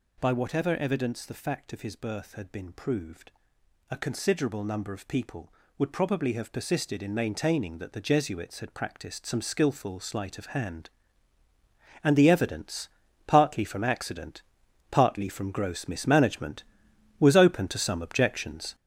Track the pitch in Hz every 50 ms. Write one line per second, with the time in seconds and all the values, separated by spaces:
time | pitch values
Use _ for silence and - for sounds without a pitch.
0 | _ _ _ - - 127 127 120 123 113 - 160 165 180 165 - 143 131 135 123
1 | 127 120 117 - - - 120 - - 151 139 - _ - - - - 113 98 _
2 | - 113 107 104 101 - - 110 101 - - 104 92 87 85 - - 139 127 101
3 | 82 80 82 - - - _ _ _ _ _ _ _ _ _ _ _ _ 131 -
4 | - 139 107 - - 196 196 170 147 117 101 104 104 104 107 107 101 104 98 95
5 | - - - 135 113 - - 87 78 _ _ _ _ _ _ - 143 135 - -
6 | 185 185 208 165 151 127 110 117 110 - - 123 - - 180 147 - - - 95
7 | 101 101 104 113 117 110 104 - - 156 165 151 104 82 82 82 90 95 - 110
8 | 98 - 147 151 143 - 101 85 85 - - - - - _ - 117 - - -
9 | - 107 - - - - - 117 - - - - 156 143 139 - - 101 92 92
10 | - - - 110 98 92 - - - - - 143 117 95 82 80 - - _ _
11 | _ _ _ _ _ _ _ _ _ _ _ _ _ _ _ _ _ - - -
12 | - 156 147 143 143 160 180 170 123 - - 76 - - - - - _ _ _
13 | _ _ _ _ _ - - 151 151 147 - - 104 - - 98 107 123 120 -
14 | - - 95 82 78 - - - _ _ _ _ _ _ _ _ _ _ - 143
15 | 127 113 - 101 98 92 - - 98 98 95 - 101 92 85 - - - 85 -
16 | - 127 143 156 135 101 - - - 76 - - - - _ _ _ _ _ _
17 | _ _ _ _ 156 143 139 190 185 175 - - 95 92 - 101 - - 95 82
18 | 85 - - - 127 113 - - - 80 76 80 - - - _ _